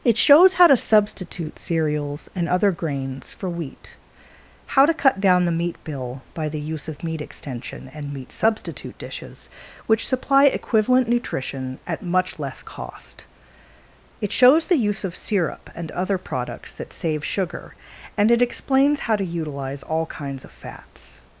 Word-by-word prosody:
It 235 -3 +3
shows 345 +10 +8
how 355 - +8
to 275 -6 +7
substitute 205 -7 0
cereals 150 -3 -2
and 175 -2 -1
other 195 +3 +3
grains 135 -6 -5
for 185 -2 -4
wheat, 165 -5 -8 0.7
how 270 +1 +5
to 330 - +2
cut 270 -9 +3
down 180 -2 +4
the 170 - +1
meat 170 +1 -1
bill 130 -3 -6
by 155 -2 -3
the 150 0 -4
use 155 0 -5
of 155 0 -8
meat 160 -2 -3
extension 130 -3 -7
and 145 -2 -6
meat 135 -3 -8
substitute 220 0 -1
dishes - - -8 0.4
which 220 0 +3
supply 275 +2 +4
equivalent 250 -1 +3
nutrition 135 - -2
at 165 -3 -4
much 185 +1 0
less - - -5
cost; - - -10 0.9
it 210 -1 -2
shows 260 +8 +6
the 340 -8 +3
use 205 -2 0
of 180 -2 -3
syrup 190 -7 -1
and 165 -1 -6
other 185 +2 -1
products 130 -8 -5
that - - -7
save 155 -3 -2
sugar, 180 -1 -3 0.4
and 210 +2 +4
it 235 0 +4
explains 270 +3 +2
how 225 - +1
to 200 -2 -2
utilize 145 -5 -4
all 160 +1 -1
kinds 140 -3 -6
of - - -14
fats. - - -10
175 Hz, 165 wpm, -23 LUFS, 150-225 Hz, 0.9 s, shows